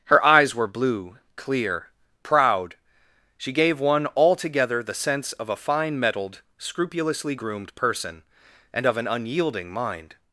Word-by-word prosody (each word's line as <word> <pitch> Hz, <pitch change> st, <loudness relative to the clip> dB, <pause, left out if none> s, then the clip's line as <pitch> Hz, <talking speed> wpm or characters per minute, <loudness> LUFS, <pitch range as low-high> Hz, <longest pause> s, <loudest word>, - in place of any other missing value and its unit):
Her -, -, +7 dB
eyes 150 Hz, -3 st, +8 dB
were 115 Hz, -1 st, -1 dB
blue, 110 Hz, -4 st, -4 dB, 0.2 s
clear, 130 Hz, -4 st, -3 dB, 0.4 s
proud, 90 Hz, -2 st, +3 dB, 0.7 s
she 130 Hz, -, -5 dB
gave 160 Hz, +2 st, +3 dB
one 145 Hz, +1 st, +2 dB
altogether 145 Hz, -7 st, +3 dB
the -, -, -7 dB
sense 140 Hz, -2 st, -2 dB
of 115 Hz, -, -10 dB
a -, -, -1 dB
fine 150 Hz, -1 st, -2 dB
mettled, 100 Hz, -5 st, -2 dB, 0.2 s
scrupulously 160 Hz, -4 st, -4 dB
groomed 105 Hz, -6 st, -9 dB
person, 80 Hz, -1 st, -3 dB, 0.5 s
and 120 Hz, +2 st, -2 dB
of 120 Hz, -2 st, +3 dB
an 115 Hz, +1 st, -3 dB
unyielding 120 Hz, -, -3 dB
mind. 90 Hz, -6 st, -7 dB
130 Hz, 140 wpm, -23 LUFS, 110-150 Hz, 0.7 s, eyes